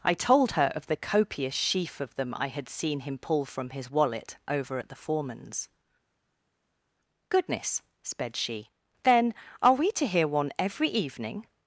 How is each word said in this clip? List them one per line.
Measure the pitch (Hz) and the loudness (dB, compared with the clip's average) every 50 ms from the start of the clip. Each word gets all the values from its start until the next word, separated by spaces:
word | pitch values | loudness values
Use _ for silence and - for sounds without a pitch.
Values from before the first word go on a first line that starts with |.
| - | 2
I | 170 175 | 0 0
told | - - - 254 285 269 220 - | 0 4 4 6 6 6 4 4
her | 165 143 135 - | 2 2 2 0
of | 151 - | -4 -4
the | - 156 | -4 -4
copious | - - - - 208 214 208 - - 135 131 - | -4 -2 0 2 2 2 _ -2 -4 -4 -4 -2
sheaf | - - - - 185 175 - - - | -2 -2 0 0 0 -2 -2 -6 -8
of | 143 120 _ | -10 -8 _
them | - 131 123 120 | -4 -4 -4 -4
I | - 135 | -4 -6
had | 135 113 147 131 - | -4 -4 -8 -8 -8
seen | - - - 156 147 143 | -8 -4 -4 -2 -2 -4
him | 127 143 139 | -4 -8 -8
pull | 131 - - 160 147 139 | -8 -2 -2 0 0 0
from | - - - 127 127 | -4 -6 -6 -6 -6
his | 135 139 123 123 | -8 -10 -10 -2
wallet | 135 151 151 127 113 113 - - - - _ | 2 2 2 2 0 -6 -10 -12 -18 -16 _
over | - 147 143 131 - 131 | -4 -4 -4 -2 -4 -6
at | 127 - _ | -8 -6 _
the | 135 | -14
foreman's. | - - - 156 156 143 131 117 - - 113 - - - _ _ _ _ _ _ _ _ _ _ _ _ _ _ _ _ _ _ _ _ _ _ _ _ _ _ _ _ _ _ _ _ _ | -12 -4 -4 -2 -2 -2 -6 -8 -10 -12 -10 -10 -10 -10 _ _ _ _ _ _ _ _ _ _ _ _ _ _ _ _ _ _ _ _ _ _ _ _ _ _ _ _ _ _ _ _ _
"Goodness!" | - 370 - - 131 - - - - - _ _ _ _ | 0 2 2 0 -6 -4 -4 -6 -8 -8 _ _ _ _
sped | _ - 127 - 127 117 113 | _ -14 -8 -8 -8 -6 -6
she. | - - - 117 107 110 _ _ _ _ _ _ _ - | -6 -6 -6 -6 -8 -10 _ _ _ _ _ _ _ 4
"Then | 262 247 233 233 240 214 - - - - - | 6 6 6 6 2 0 -4 -16 -20 -8 4
are | - 247 262 | 6 6 6
we | 254 311 392 | 6 2 0
to | - - 311 | 2 0 -2
hear | 208 175 175 160 | 2 4 2 2
one | 147 147 147 147 143 - - | 4 2 0 0 0 -2 -2
every | 185 196 - - 302 - | -4 -4 -2 -2 -2 0
evening?" | - 226 160 135 - - 113 110 - 202 226 _ _ _ _ | 0 0 -2 -2 -6 -6 -8 -6 -6 -10 -12 _ _ _ _